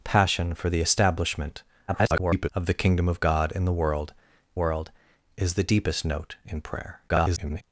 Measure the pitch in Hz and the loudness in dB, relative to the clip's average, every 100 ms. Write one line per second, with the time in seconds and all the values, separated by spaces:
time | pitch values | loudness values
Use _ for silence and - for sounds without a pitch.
0 | - 107 95 - 87 85 87 85 80 - | 2 2 4 0 -4 -2 -2 0 2 4
1 | 98 85 85 - 73 - _ _ - 95 | 2 2 -4 -4 -8 -10 _ _ -8 0
2 | 104 - 90 85 - 98 87 92 95 87 | 0 2 2 0 0 -2 -2 0 2 4
3 | 87 85 82 80 78 92 90 87 78 76 | 2 2 0 2 0 0 0 0 0 -2
4 | 76 - _ _ _ - 82 80 80 _ | -6 -14 _ _ _ -2 -2 -2 -6 _
5 | _ _ _ - 92 82 92 104 - - | _ _ _ -4 -2 0 2 2 2 -2
6 | 80 73 - - - 78 - - - - | -2 -4 -8 -16 -10 -10 -8 -10 -10 -16
7 | _ 85 82 85 76 76 - | _ 2 2 0 -2 -6 -8